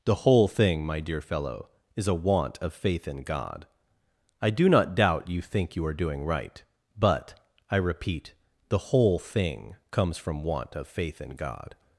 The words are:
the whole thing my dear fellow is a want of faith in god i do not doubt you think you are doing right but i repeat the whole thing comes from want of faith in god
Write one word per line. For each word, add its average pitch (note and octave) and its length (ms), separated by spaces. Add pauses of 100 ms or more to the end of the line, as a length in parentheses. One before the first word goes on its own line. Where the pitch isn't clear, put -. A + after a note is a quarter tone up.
the A2 100
whole A#2+ 320
thing F2 400
my D#2 160
dear D#2 180
fellow C#2+ 480 (280)
is G2 120
a G2 60
want E2+ 460
of E2 120
faith F2 360
in C#2 160
god G#1+ 420 (760)
i G#2+ 80
do E3 200
not G2+ 260
doubt F2+ 320
you F2 140
think - 340
you E2 100
are D#2 80
doing D2 300
right D2 400 (340)
but F#2+ 360 (360)
i G2+ 60
repeat F2 580 (360)
the G#2 80
whole G#2+ 420
thing D2+ 560 (160)
comes F2+ 240
from D2+ 280
want D#2 320
of D2 120
faith E2 320
in B1+ 120
god B1 440 (240)